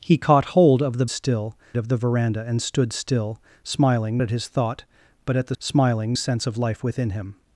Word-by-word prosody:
He 170 -3 +5
caught 145 -3 +5
hold 150 -7 +6
of 135 -5 -1
the 130 - +1
still 115 -4 -3 0.2
of 115 -1 -3
the 130 - +2
veranda 115 -2 -1
and 115 -1 -2
stood 125 -3 -1
still, 110 -3 -3 0.2
smiling 120 -3 +1
at 125 -4 0
his 115 -2 -3
thought 120 -1 -3 0.4
but 130 -2 -2
at 130 0 -1
the 130 - -4
smiling 120 -3 +1
sense 125 -2 -1
of 120 -4 -5
life 115 -2 -3
within 120 -2 -2
him. 100 0 -9
120 Hz, 200 wpm, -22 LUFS, 110-130 Hz, 0.4 s, hold